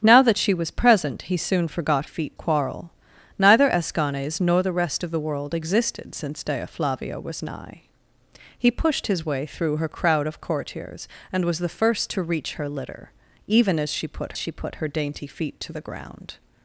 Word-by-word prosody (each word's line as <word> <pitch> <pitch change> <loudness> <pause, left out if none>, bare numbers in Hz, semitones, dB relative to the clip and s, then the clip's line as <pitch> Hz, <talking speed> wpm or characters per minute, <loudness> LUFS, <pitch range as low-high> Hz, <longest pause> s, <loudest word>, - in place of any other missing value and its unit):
Now 235 +4 +11
that 230 -5 +4
she 200 -2 +3
was 170 -2 -3
present 215 - +4
he 185 - -1
soon 175 0 +1
forgot 150 -3 0
feet 155 -4 -6
quarrel; 155 +1 -2 0.5
neither 220 +8 +9
Escanes 150 - -1
nor 175 0 +4
the 190 0 -1
rest 175 -3 -1
of 175 - -4
the 165 -1 -1
world 150 +1 -4
existed 190 +9 -1
since - - -6
Dea - - -3
Flavia - - -3
was - - -7
nigh. - - -10 0.7
He 245 - +5
pushed 310 +5 0
his 175 -5 -1
way 145 0 -2
through 155 -1 -2
her 160 0 -1
crowd 155 -2 +1
of 155 - -8
courtiers - - -6 0.2
and 185 -1 0
was 170 -2 0
the 175 0 -2
first 220 +6 +1
to 190 - -1
reach 165 -4 -3
her 145 -2 -5
litter 140 -2 -9 0.4
even 205 -7 +4
as 150 0 -2
she - - -2
put - - -8
she - - -4
put - - -8
her 155 - -3
dainty 145 -1 -4
feet 155 -1 -6
to - - -8
the - - -7
ground. - - -12
165 Hz, 190 wpm, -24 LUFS, 150-190 Hz, 0.7 s, Now